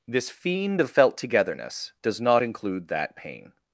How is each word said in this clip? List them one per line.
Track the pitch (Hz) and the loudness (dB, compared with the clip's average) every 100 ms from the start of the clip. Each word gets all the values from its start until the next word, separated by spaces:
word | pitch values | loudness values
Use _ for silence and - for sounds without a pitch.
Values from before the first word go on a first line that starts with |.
| - | -2
This | 123 - | -4 -4
fiend | - 180 185 202 190 | -6 -4 -2 -2 0
of | 139 | 2
felt | - 131 - | 6 4 4
togetherness | 123 110 92 71 58 - - _ | 0 0 0 -4 -10 -12 -14 _
does | 117 101 | -4 -2
not | 120 120 | 4 4
include | 120 107 104 92 82 | 2 -4 -6 -6 -4
that | 78 73 | -6 -6
pain. | - 78 62 - _ _ | -10 -18 -18 -20 _ _